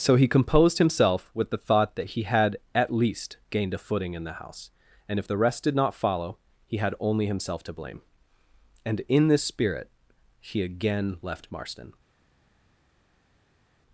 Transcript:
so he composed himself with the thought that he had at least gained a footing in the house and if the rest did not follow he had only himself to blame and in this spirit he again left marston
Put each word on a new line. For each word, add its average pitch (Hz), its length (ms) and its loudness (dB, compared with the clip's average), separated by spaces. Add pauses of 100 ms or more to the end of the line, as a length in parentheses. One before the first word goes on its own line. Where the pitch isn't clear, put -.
so 131 140 6
he 127 120 6
composed 156 520 4
himself 113 560 2
with 110 160 -2
the 104 100 -6
thought 107 340 2
that 95 220 -8
he 113 60 -4
had 107 340 2 (160)
at 120 180 0
least 113 460 -2 (140)
gained 98 240 -2
a - 20 -10
footing 92 380 -4
in 82 80 -8
the 82 100 -8
house - 380 -16 (360)
and 104 120 -2
if 98 100 -8
the 101 100 -2
rest 113 280 0
did 143 100 0
not 135 180 0
follow 92 440 -4 (280)
he 113 120 -6
had 101 240 -2
only 107 260 0
himself 95 380 -6
to 87 80 -10
blame 80 280 -12 (840)
and 110 240 -2
in 147 180 4
this 147 160 4
spirit 90 460 -4 (500)
he - 220 -4
again 98 600 -2
left 87 300 -10
marston - 440 -14 (2000)